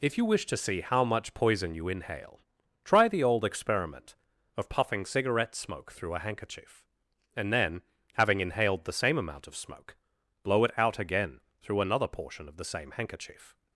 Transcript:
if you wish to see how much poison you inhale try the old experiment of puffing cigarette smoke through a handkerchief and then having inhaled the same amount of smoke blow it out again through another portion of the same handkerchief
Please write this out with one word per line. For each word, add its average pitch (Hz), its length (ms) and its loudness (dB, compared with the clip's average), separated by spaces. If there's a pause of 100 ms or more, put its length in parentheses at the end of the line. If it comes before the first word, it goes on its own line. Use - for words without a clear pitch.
if 143 160 0
you 240 80 2
wish 214 220 2
to 120 100 -2
see 92 240 -2
how 127 240 2
much 113 300 0
poison 92 400 2
you 82 120 -4
inhale 90 520 -8 (440)
try 220 240 6
the 190 160 0
old 117 220 4
experiment 95 720 -2 (420)
of 104 100 -4
puffing 101 380 -2
cigarette 120 480 -2
smoke - 380 -10
through 85 240 -6
a 85 40 -4
handkerchief - 680 -12 (500)
and 104 160 -2
then 90 300 0 (300)
having 104 260 4
inhaled 95 460 0
the 87 80 -6
same 143 260 0
amount 78 260 -8
of - 100 -18
smoke - 400 -14 (460)
blow 104 220 4
it 117 120 2
out 113 220 4
again 87 420 -2 (220)
through 101 200 0
another 104 260 2
portion - 420 -10
of 78 80 -18
the 87 80 -8
same - 260 -8
handkerchief - 640 -10 (200)